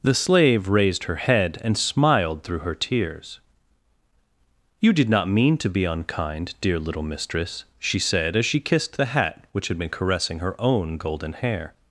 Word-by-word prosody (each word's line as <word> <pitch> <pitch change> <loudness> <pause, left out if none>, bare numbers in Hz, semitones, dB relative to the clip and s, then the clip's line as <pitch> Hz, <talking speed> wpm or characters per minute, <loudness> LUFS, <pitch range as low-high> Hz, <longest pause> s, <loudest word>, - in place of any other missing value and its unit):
The 135 0 +3
slave 135 - +5
raised 100 -2 +2
her 85 - -5
head 90 -3 +2
and 110 -2 0
smiled 105 - +2
through 85 -1 -5
her 85 0 -5
tears. 100 - -4 1.4
"You 225 +1 +6
did 145 - +3
not 100 -3 +2
mean 125 +10 +4
to 115 - -1
be 95 0 0
unkind, 80 0 -5
dear 90 -4 0
little 80 -1 -6
mistress," 80 +3 -5
she - - -1
said, 80 +5 +1
as 115 +1 +3
she 150 +6 +1
kissed 160 +2 -1
the 140 - +2
hat 120 - -1
which - - -4
had - - -4
been 85 -1 -5
caressing 90 -3 -2
her 95 +3 -5
own 105 -10 0
golden 80 0 -6
hair. 105 - -5
95 Hz, 175 wpm, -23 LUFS, 80-120 Hz, 1.4 s, You